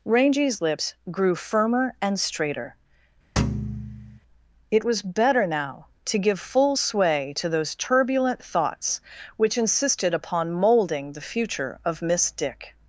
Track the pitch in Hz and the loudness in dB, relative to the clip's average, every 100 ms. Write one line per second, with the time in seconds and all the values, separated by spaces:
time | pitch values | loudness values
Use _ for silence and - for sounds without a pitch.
0 | - 233 277 277 285 214 160 151 - - | 2 4 4 4 0 0 -2 -2 -6 -8
1 | - 170 190 170 - 220 220 240 254 - | -10 0 2 0 0 0 2 0 -2 -2
2 | 202 196 - - 151 139 123 - _ _ | -2 -2 -4 -2 -4 -4 -10 -14 _ _
3 | _ _ _ - - 69 - - - - | _ _ _ -2 0 -2 -6 -8 -12 -14
4 | - - _ _ _ _ _ 214 220 220 | -18 -20 _ _ _ _ _ 0 2 -2
5 | 190 180 247 254 185 151 139 120 - _ | -2 2 2 4 2 -2 -4 -10 -20 _
6 | - 214 196 190 - 254 277 277 - 214 | -4 0 0 0 0 2 4 2 -2 2
7 | 180 147 139 139 170 160 151 - - 254 | 2 2 -2 -6 -2 0 -2 -6 0 2
8 | 254 262 254 247 - 175 143 - - - | 4 2 0 -2 -2 0 0 -2 -6 -8
9 | - - - - 214 247 226 - 277 - | -10 -20 -18 0 0 2 0 0 0 0
10 | 185 165 - 170 165 175 202 240 185 147 | 0 0 -2 -2 -2 2 4 6 4 -2
11 | 143 147 - 233 226 - 135 - 170 160 | -6 -12 -8 -4 -4 -4 -6 -4 -6 -2
12 | 165 175 - - 143 - - _ | 0 0 0 -2 -6 -6 -20 _